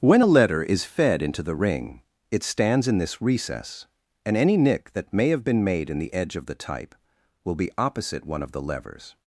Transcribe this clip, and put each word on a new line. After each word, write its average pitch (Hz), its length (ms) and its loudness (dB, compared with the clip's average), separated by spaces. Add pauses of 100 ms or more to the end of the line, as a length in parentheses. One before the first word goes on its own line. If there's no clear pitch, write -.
When 202 200 8
a 208 120 6
letter 95 300 6
is 95 220 0
fed 110 360 2
into 76 220 -4
the 80 140 -4
ring, 73 480 -4 (280)
it 110 120 -2
stands 117 440 0
in 110 120 2
this 82 200 -4
recess, 110 680 -6 (400)
and 107 100 0
any 165 180 4
nick 139 380 2
that 92 180 -6
may 113 200 0
have 143 120 -2
been 113 220 0
made 82 240 -2
in 76 80 -6
the 80 160 -6
edge 90 240 -4
of 71 80 -8
the 71 100 -10
type - 400 -12 (500)
will 87 100 -4
be 87 240 -4
opposite 110 480 -6
one 76 160 -6
of 64 100 -8
the 69 100 -6
levers. 64 540 -10 (180)